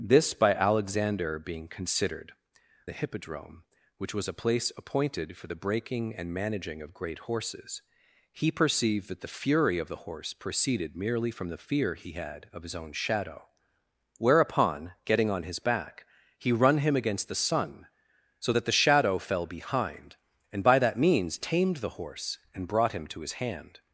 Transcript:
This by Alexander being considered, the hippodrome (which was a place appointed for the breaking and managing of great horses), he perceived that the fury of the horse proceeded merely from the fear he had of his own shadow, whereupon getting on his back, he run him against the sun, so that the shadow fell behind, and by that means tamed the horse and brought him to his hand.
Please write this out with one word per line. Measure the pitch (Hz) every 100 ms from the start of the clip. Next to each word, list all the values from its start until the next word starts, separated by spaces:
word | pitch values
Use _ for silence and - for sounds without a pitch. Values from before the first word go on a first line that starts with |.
This | 101 135 160
by | - 107
Alexander | 92 98 110 98 101 104 101 82 78
being | 78 82 80
considered, | - 90 - 92 78 78 - _ _ _ _ -
the |
hippodrome | - 147 98 - 76 80 80 _ _ _ _
(which | 98
was | 104 95
a | 87
place | 117 120 - -
appointed | - 139 143 - 78 87
for | 82
the | 82
breaking | 101 113 - 123 113
and | 107 85
managing | 87 104 104 82 78
of | 78
great | - 85 78
horses), | - 117 - - - - _ _ _ _ _
he | - 156
perceived | - 156 - 113 104 90
that | 92
the | - -
fury | 135 156 135 87
of | 76
the | 80 -
horse | 80 -
proceeded | - 95 - - 117 80 80
merely | 104 117 117
from | - 87
the | 82
fear | - 143 107 78
he | 92
had | 82 76 73 -
of | 87
his | 82 87
own | 80
shadow, | 76 - 110 87 76 - _ _ _ _ _ _ _
whereupon | 117 156 156 - 104 73 87 - -
getting | 110 107
on | 95
his | 87 87
back, | 120 117 78 - - _ _ _
he | 123
run | 117 131 151
him | 151 135
against | 110 101 -
the |
sun, | 95 - 160 101 - - _ _ _ _ _
so | -
that | 117 -
the |
shadow | - 147 147 117 92
fell | - 92 85
behind, | 85 - 131 92 69 - - _ _ _
and | 104
by | 95 131
that | 120 104
means | 160 139 87 -
tamed | - 165 190 156
the | 110 -
horse | 80 65 - - _
and | - 87
brought | 104 113
him | 92 78
to | -
his | 76
hand. | - 123 85 73 - _